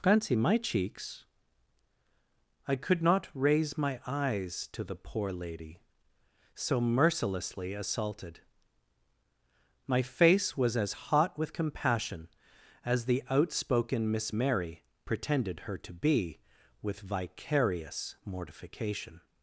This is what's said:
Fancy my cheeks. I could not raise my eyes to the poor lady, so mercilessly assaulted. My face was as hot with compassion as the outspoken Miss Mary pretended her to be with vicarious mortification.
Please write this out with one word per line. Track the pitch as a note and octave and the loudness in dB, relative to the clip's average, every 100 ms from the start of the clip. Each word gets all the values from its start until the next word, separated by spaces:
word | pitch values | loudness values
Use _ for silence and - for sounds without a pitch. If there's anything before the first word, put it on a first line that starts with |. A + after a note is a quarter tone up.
Fancy | F3+ G#3+ - | 4 4 4
my | A2 B2+ A3+ | 2 4 2
cheeks. | - G#2 F#2 - - - _ _ _ _ _ _ _ _ _ _ _ _ _ _ - | 2 0 -2 -6 -14 -14 _ _ _ _ _ _ _ _ _ _ _ _ _ _ -4
I | |
could | C3+ - F3 | -2 0 2
not | E3 F#3+ - | 4 2 0
raise | C3+ C#3 D3+ D3+ - | 0 2 4 2 -2
my | C#3+ C3 - | -4 -4 -6
eyes | C#3+ C#3+ G#2 F#2 - - | -2 0 -2 -4 -8 -10
to | - | -8
the | F#2 | -6
poor | F#2 - A#2 G2+ | -8 -6 -4 -4
lady, | F2+ F2 E2 D#2+ E2+ _ _ _ _ _ _ _ | -4 -6 -8 -12 -16 _ _ _ _ _ _ _
so | - - B2+ | -10 -2 2
mercilessly | A#2+ A#2+ E3 - G#2+ F#2+ - - F#2 | 2 6 4 4 -2 -2 -6 -8 -6
assaulted. | G2+ G2+ - G#2+ G#2 F2 E2 _ _ _ _ _ _ _ _ _ _ _ _ _ _ - | -6 -4 -2 -4 -6 -12 -14 _ _ _ _ _ _ _ _ _ _ _ _ _ _ 0
My | B2+ | 0
face | B2+ - E3 G3 - - | 0 4 6 6 2 0
was | B2 A2+ | 2 2
as | G2+ | -2
hot | - - D3 E3+ - | -4 2 4 4 0
with | D#3 | -6
compassion | - D#3+ - C3+ A#2 - E2+ D#2+ _ _ - - - | -2 -4 0 0 2 -2 -8 -10 _ _ -20 -20 -10
as | B2+ B2 A#2 | -2 -2 2
the | B2 - | -2 2
outspoken | C3+ E3 - - A#2+ A#2 A#2+ A2 | 2 2 -2 2 2 2 0 2
Miss | A2 - | 0 0
Mary | G#2+ C3+ A2 E2+ D#2+ _ _ - | 0 2 2 -2 -8 _ _ -4
pretended | A2 - D3 G2 E2+ | -4 0 0 0 -4
her | - F#2+ | -6 -8
to | - | -8
be | F2 D3+ C#3 E2+ - _ _ _ _ | -2 2 2 0 -8 _ _ _ _
with | G#2 G2+ | -6 -6
vicarious | F#2+ G2 F#2 - - D3 A#2 F2+ D2+ - - - - | -4 -4 -4 -10 -2 2 2 0 -6 -10 -12 -12 -8
mortification. | F#2 E2 - F2 - G#2+ G#2 - E2 _ _ | -6 -8 -10 -16 -6 -4 -4 -8 -16 _ _